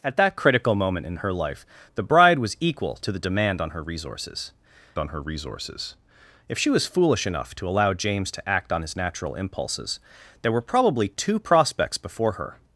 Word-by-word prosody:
At - - -3
that 195 -1 +5
critical 125 -5 +4
moment 95 -4 -1
in 85 +2 -8
her 95 +4 -3
life 90 -2 -5 0.3
the - - -3
bride 175 +2 +8
was 110 -6 -3
equal 165 -4 -2
to - - -5
the 95 - -6
demand 95 +1 0
on 80 -1 -4
her 80 -1 -9
resources 80 0 -8 0.5
on - - -3
her 75 -2 -8
resources. 75 0 -8 0.5
If - - -5
she 300 - +3
was - - +3
foolish 150 - +3
enough 80 -9 -5
to - - -8
allow 100 +2 +3
James 100 +1 -2
to - - -9
act - - 0
on 85 - 0
his 80 +1 -8
natural 90 -1 -5
impulses, 95 0 -5 0.4
there 115 - +1
were 120 +1 +1
probably 130 - +2
two 205 - -1
prospects 160 -9 +3
before 110 -1 -2
her. - - -10
100 Hz, 195 wpm, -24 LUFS, 90-135 Hz, 0.5 s, bride